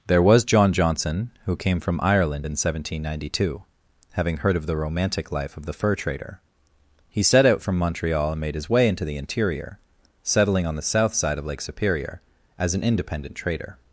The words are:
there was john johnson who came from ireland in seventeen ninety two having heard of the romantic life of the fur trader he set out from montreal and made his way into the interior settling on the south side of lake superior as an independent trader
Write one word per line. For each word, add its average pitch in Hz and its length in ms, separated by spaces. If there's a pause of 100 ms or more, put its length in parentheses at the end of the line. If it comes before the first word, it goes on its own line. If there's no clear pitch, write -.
there 87 140
was 110 220
john 101 300
johnson 85 580 (140)
who 90 100
came 90 240
from 87 220
ireland 80 460
in 76 100
seventeen 78 460
ninety 78 380
two 87 240 (500)
having 82 240
heard 95 180
of 78 100
the 80 120
romantic 80 520
life 71 280
of 73 80
the 80 80
fur 104 200
trader - 460 (720)
he 107 120
set 131 240
out 117 160
from 95 160
montreal 82 540
and 78 100
made 76 140
his 76 140
way 120 180
into 95 180
the 76 120
interior 73 600 (460)
settling 98 420
on 80 100
the 76 60
south 110 320
side 73 240
of 73 80
lake 73 160
superior - 600 (360)
as 87 160
an 92 100
independent 87 520
trader - 420 (160)